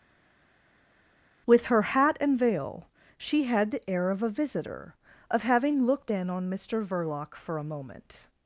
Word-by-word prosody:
With 235 Hz, 0 st, +7 dB
her 225 Hz, -3 st, +5 dB
hat 280 Hz, +7 st, +4 dB
and 280 Hz, -3 st, +2 dB
veil 245 Hz, -2 st, -1 dB, 0.3 s
she 300 Hz, 0 st, +1 dB
had 215 Hz, -5 st, +1 dB
the 250 Hz, -6 st, -7 dB
air 180 Hz, 0 st, 0 dB
of 195 Hz, +3 st, -2 dB
a 230 Hz, -, +1 dB
visitor, 300 Hz, -, -6 dB, 0.3 s
of 230 Hz, -1 st, 0 dB
having 260 Hz, +3 st, +3 dB
looked 270 Hz, 0 st, 0 dB
in 185 Hz, -4 st, -2 dB
on 185 Hz, 0 st, -4 dB
Mister 195 Hz, +4 st, -4 dB
Verloc 160 Hz, -6 st, -5 dB
for 165 Hz, -2 st, -7 dB
a 150 Hz, -, -7 dB
moment. 145 Hz, -4 st, -12 dB
225 Hz, 155 wpm, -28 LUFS, 185-265 Hz, 0.3 s, With